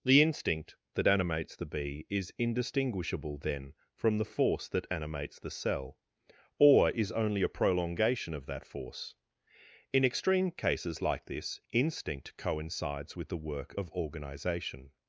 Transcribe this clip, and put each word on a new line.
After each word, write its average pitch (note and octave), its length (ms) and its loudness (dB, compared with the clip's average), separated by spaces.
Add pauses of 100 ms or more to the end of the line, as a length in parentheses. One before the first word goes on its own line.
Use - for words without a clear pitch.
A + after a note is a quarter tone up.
The C3+ 180 8
instinct F#2+ 560 0 (180)
that G2 100 0
animates F2 500 2
the E2+ 120 -6
bee D2 420 -6
is G2 300 -2
indistinguishable, A2 960 -2
then, C#2+ 360 -4 (220)
from G#2+ 220 0
the G#2+ 80 0
force G2+ 420 0
that - 220 -2
animates D2+ 500 -4
the C#2+ 120 -8
cell, C#2+ 480 -4 (580)
or B2 320 8
is G2+ 220 0
only G#2+ 320 0
a - 160 -2
prolongation F#2 760 2
of C2+ 140 -6
that C#2 180 -6
force. - 480 -10 (800)
In C3+ 120 4
extreme F#3 460 2
cases E2 520 -2
like D2+ 220 0
this, - 360 -8 (100)
instinct A#2 640 -2
coincides D#2 800 -4
with E2+ 120 -6
the E2 160 -4
work C#2+ 340 -6
of F#2+ 160 -4
organization. D2 1000 -4 (180)